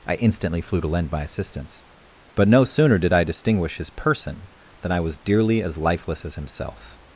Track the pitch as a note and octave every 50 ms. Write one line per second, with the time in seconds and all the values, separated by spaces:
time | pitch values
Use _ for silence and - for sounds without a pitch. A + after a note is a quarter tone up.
0 | - - F2 - A#2 A2+ - - - E2+ E2+ E2+ D#2+ - G#2 F2 - D#2 D#2 F2
1 | F2 C#2 D#2+ D#2 D2 - - - F#2 - - D2 C2+ - - - - - - -
2 | - - - - - - - - G2+ G#2 A#2 C3 B2+ - - - D#3 D3 A2 F2+
3 | E2 F2 F2+ F2 E2+ D#2 - - - A2+ A2 F#2+ E2+ D#2 - - D#2 - - -
4 | - D#3 D3 - - - - - - - - - - - - - - F2+ F2+ F2
5 | E2+ D#2+ D#2 - - G2 G2+ A2 A2 A2 A2+ A2+ G2 F2 D2+ D#2 D#2 E2 E2+ E2
6 | - - D#2 - - D#2+ - - D2 C#2+ - - - - - - - - - -
7 | - - -